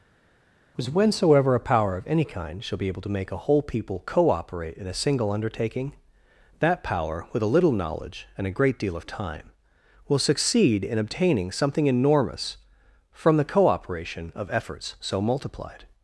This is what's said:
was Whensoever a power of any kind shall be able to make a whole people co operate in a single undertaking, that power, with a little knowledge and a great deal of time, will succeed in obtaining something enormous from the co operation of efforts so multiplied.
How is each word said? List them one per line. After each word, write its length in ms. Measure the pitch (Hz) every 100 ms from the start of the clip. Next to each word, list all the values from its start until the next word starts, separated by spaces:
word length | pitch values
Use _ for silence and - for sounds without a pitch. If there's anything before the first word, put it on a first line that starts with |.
| _ _ _ _ _ _ _ -
was 140 | 123
Whensoever 640 | 165 220 202 175 143 135
a 60 | 120
power 360 | - 120 104 92
of 100 | -
any 180 | 160
kind 380 | 147 95 82 92
shall 140 | - 98
be 100 | 95
able 140 | 92
to 60 | 98
make 240 | 98 95
a 60 | 95
whole 240 | - 147
people 400 | - 113 - 92 -
co 240 | - 165
operate 460 | 85 - 87 82 -
in 100 | 92
a 80 |
single 380 | - 143 135 104
undertaking, 640 | 104 110 - 113 123 139 - _ _ _ _ _ _
that 240 | 160 175
power, 440 | - 92 78 80 -
with 100 | 123
a 40 | 107
little 260 | 151 175
knowledge 540 | 110 82 78 - - - -
and 100 | 98
a 40 |
great 280 | 95 135 123
deal 180 | 101 82
of 100 | -
time, 440 | - 95 76 - _ _ _ _ _ -
will 100 | 139
succeed 640 | - 143 - 240 165 104
in 160 | 113 113
obtaining 520 | 107 - 180 120 90
something 360 | - 143 160 147
enormous 680 | 123 139 151 101 64 - - _ _ _ _ _
from 240 | - 165 156
the 80 |
co 240 | 143 202 175
operation 640 | 92 - 85 82 - 82
of 160 | - 101
efforts 460 | 120 - 76 - -
so 220 | - 95
multiplied. 640 | 107 127 - - 82 - - _